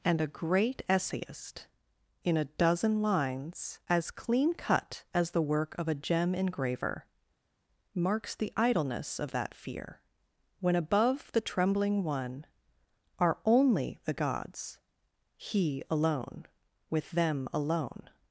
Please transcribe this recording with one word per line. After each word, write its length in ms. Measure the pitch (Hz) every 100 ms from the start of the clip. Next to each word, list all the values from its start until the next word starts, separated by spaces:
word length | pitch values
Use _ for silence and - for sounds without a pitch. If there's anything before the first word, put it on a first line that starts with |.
And 160 | 175 165
a 80 | 151
great 540 | - 165 185 233 262 -
essayist, 760 | 190 - - - 143 - - - _ _ _ _ _
in 120 | 180
a 100 | 160
dozen 580 | 147 - 170 170 214 214
lines, 760 | 214 185 135 131 147 - - - -
as 220 | 175 -
clean 440 | - - 240 294
cut 500 | 339 - 170 - - -
as 180 | 175 170
the 120 | 170
work 320 | 147 151 156 -
of 100 | 160
a 80 |
gem 380 | 147 - 165 175
engraver, 720 | 185 190 175 131 127 - - - _ _ _ _ _ _ _ _
marks 400 | 180 175 220 -
the 180 | - 214 -
idleness 640 | 240 208 139 117 - -
of 140 | 147
that 220 | 127 -
fear 460 | - - - - - _ _ _ _ _ _
when 160 | 180 175
above 540 | 156 208 240 277 -
the 80 | 226
trembling 640 | - - 190 202 202 202
one 420 | 170 139 127 131 - _ _ _ _ _ _ _
are 200 | 175 -
only 540 | - 240 277 180 127 -
the 100 | -
gods, 640 | 143 147 58 - - - - _ _ _ _ _ _
he 460 | - 208 165 135 -
alone, 560 | 156 160 143 - - - _ _ _ _
with 220 | 160 -
them 380 | 165 165 143 131
alone. 600 | 151 147 165 135 - - _ _